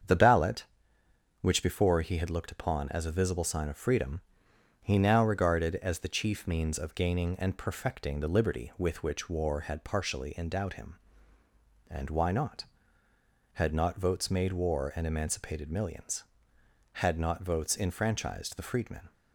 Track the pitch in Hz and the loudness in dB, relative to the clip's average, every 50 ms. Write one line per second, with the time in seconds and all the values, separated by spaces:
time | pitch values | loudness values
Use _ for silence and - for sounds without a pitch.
0 | - - - 85 110 117 123 90 76 101 113 - - _ _ _ _ _ _ _ | 4 2 6 8 10 8 10 8 4 2 -2 -6 -10 _ _ _ _ _ _ _
1 | _ _ _ _ _ _ _ _ - 92 90 - - 92 - - 104 92 85 82 | _ _ _ _ _ _ _ _ 0 2 2 2 0 -2 2 4 4 6 6 4
2 | 78 - 90 80 85 80 82 85 - - - - - 85 80 73 71 - - 85 | 2 0 -2 -2 -2 -2 -2 -4 -4 -6 -14 -6 -2 -2 -2 -2 -2 -2 -4 -4
3 | 80 80 78 92 92 90 90 87 82 - - 80 76 73 71 - - 120 127 104 | -4 -2 0 0 0 0 0 -2 -2 -2 -2 -2 -4 -4 -6 -4 0 0 0 2
4 | 65 65 73 92 _ _ _ _ _ _ _ _ _ _ _ _ _ - 101 98 | 0 -2 -6 -8 _ _ _ _ _ _ _ _ _ _ _ _ _ 2 4 6
5 | 98 101 110 117 113 110 104 90 92 85 85 82 82 82 92 - - 92 85 - | 6 6 6 6 6 4 2 4 4 4 4 4 2 0 -2 -2 -2 -2 -4 -2
6 | - - - - - 107 104 - - - 85 80 80 78 78 - 80 80 - - | -4 -4 -4 -2 0 -2 -2 -2 -2 -2 0 0 0 0 -2 -2 -6 -8 -2 0
7 | 90 87 87 90 87 87 90 - 92 95 92 - - - - - - 131 - - | 0 2 2 2 0 0 -2 -2 -2 -2 -2 -2 -6 -6 -6 -4 -6 -6 -6 -4
8 | - 73 69 73 73 78 87 107 113 98 - 62 60 - - - 90 85 80 - | -6 -4 -2 -2 -2 2 2 4 2 2 -2 -4 -8 -12 -6 -2 -2 -2 -2 -2
9 | - 78 73 - - - 87 80 78 78 73 73 - - 76 76 _ - - 101 | -4 -4 -4 -4 -6 -6 -4 -2 0 0 -2 -2 -4 -6 -8 -8 _ -4 -4 -2
10 | 90 - - 65 65 73 - - 85 80 85 95 98 92 - - - - - - | -2 -2 -6 -6 -8 -8 -6 -6 -6 -4 -2 -4 -4 -4 -8 -10 -14 -16 -16 -20
11 | _ - _ - - _ - _ _ _ _ _ _ _ _ _ _ _ 80 71 | _ -20 _ -20 -20 _ -20 _ _ _ _ _ _ _ _ _ _ _ -8 -8
12 | 67 - 76 80 82 87 92 120 151 - - - - - _ _ _ _ _ _ | -6 -2 0 2 2 2 2 0 -2 -4 -8 -14 -16 -18 _ _ _ _ _ _
13 | _ _ _ _ _ _ _ _ _ _ _ - 87 78 76 80 82 87 - - | _ _ _ _ _ _ _ _ _ _ _ -2 -2 0 2 2 2 2 0 0
14 | 92 92 92 - - - 95 92 92 95 95 87 90 87 80 69 67 71 - - | 0 0 0 0 -2 0 0 2 2 0 0 0 0 0 0 0 -2 -4 -2 -2
15 | 82 80 78 78 78 78 - - - - - 73 73 73 80 98 110 85 73 - | -2 0 0 -2 -2 -2 -4 -6 -6 -8 -8 -8 -6 -4 -4 -4 -4 -4 -6 -10
16 | - - - - - _ _ _ _ _ _ _ _ _ _ _ _ _ _ - | -8 -8 -8 -8 -8 _ _ _ _ _ _ _ _ _ _ _ _ _ _ 0
17 | - 90 82 80 82 82 82 - 92 87 85 80 78 - - - 104 90 - - | 0 0 2 2 0 0 0 -2 -2 -2 -2 -2 0 -2 -2 0 0 -2 0 0
18 | 107 110 110 - - - 50 - - - - - - - - 123 110 - - - | 0 0 0 -2 -4 -6 -8 -8 -10 -10 -10 -10 -8 -4 -2 -4 -4 -4 -12 -16
19 | - - _ _ _ _ | -16 -20 _ _ _ _